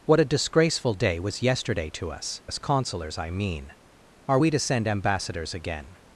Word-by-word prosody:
What 155 +1 +7
a 160 - +7
disgraceful 150 -5 +3
day 95 -4 +1
was 105 +5 -5
yesterday 110 -10 0
to - - -7
us! - - -6
us - - -5
consulars, 120 - -2
I 80 -2 -6
mean. 85 -7 -5 0.6
Are 135 -1 +5
we 160 +4 +6
to 150 -2 +2
send 120 -5 +1
ambassadors 100 -2 -1
again? - - -8
110 Hz, 175 wpm, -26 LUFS, 90-140 Hz, 0.6 s, What